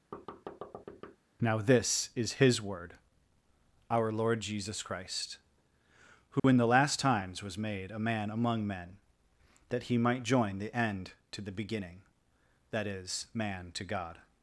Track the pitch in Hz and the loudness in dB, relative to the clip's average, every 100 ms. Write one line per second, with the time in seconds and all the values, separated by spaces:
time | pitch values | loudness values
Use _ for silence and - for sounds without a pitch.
0 | _ - - - - - - - - - | _ -14 -14 -14 -16 -14 -14 -14 -16 -16
1 | - - _ _ 113 110 104 123 104 - | -20 -20 _ _ 0 2 4 4 4 -2
2 | - - 110 - 131 113 101 90 85 - | -4 -4 -6 6 6 6 -2 -10 -12 -18
3 | _ _ _ _ _ _ _ _ _ 117 | _ _ _ _ _ _ _ _ _ 0
4 | 110 110 113 113 101 104 98 101 - 90 | 2 0 0 0 -2 -6 -6 -10 -8 -8
5 | 92 - - - _ _ _ _ _ _ | -6 -8 -8 -12 _ _ _ _ _ _
6 | - - _ - 135 127 117 127 143 - | -20 -20 _ 4 6 8 8 6 6 2
7 | 139 113 92 92 101 90 107 101 95 110 | 2 2 -2 -10 -10 -6 -6 -6 -8 -4
8 | 113 110 104 110 117 113 104 92 87 98 | 0 0 -2 0 0 2 -2 -4 -8 -18
9 | _ _ _ _ _ _ _ 120 - 120 | _ _ _ _ _ _ _ -6 0 2
10 | 120 127 113 131 104 98 107 120 113 98 | 4 2 2 2 2 -2 -4 -2 -2 -2
11 | 90 - _ - 101 95 101 107 87 92 | -8 -16 _ -10 -8 -8 -6 -6 -6 -14
12 | _ _ _ _ _ _ _ 113 104 98 | _ _ _ _ _ _ _ -4 -4 -6
13 | 92 - - 113 104 95 90 - 92 101 | -8 -8 -6 -4 -4 -4 -8 -10 -6 -6
14 | 85 85 _ _ | -6 -12 _ _